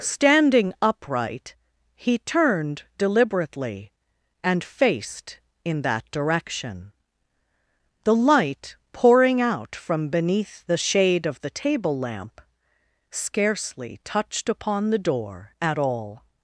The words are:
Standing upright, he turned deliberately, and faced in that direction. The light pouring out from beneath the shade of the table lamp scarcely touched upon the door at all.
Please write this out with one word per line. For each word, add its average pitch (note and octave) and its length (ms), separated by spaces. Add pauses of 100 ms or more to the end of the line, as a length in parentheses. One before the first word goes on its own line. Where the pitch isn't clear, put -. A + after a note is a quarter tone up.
Standing C#4 800
upright, B2 720 (420)
he A#3+ 220
turned F3+ 680 (140)
deliberately, F3 920 (520)
and F#3 200
faced - 760 (240)
in D#3 200
that A#2 260
direction. C#3+ 840 (1120)
The A3 120
light A#3 600 (180)
pouring B3+ 460
out G#3+ 360
from D#3 340
beneath F3 560
the E3+ 120
shade F3+ 500
of C#3+ 140
the C#3+ 100
table G3 460
lamp A2+ 440 (680)
scarcely - 920
touched - 460
upon G#3 400
the A3 80
door G#2+ 640
at D#3 180
all. A#2 460 (200)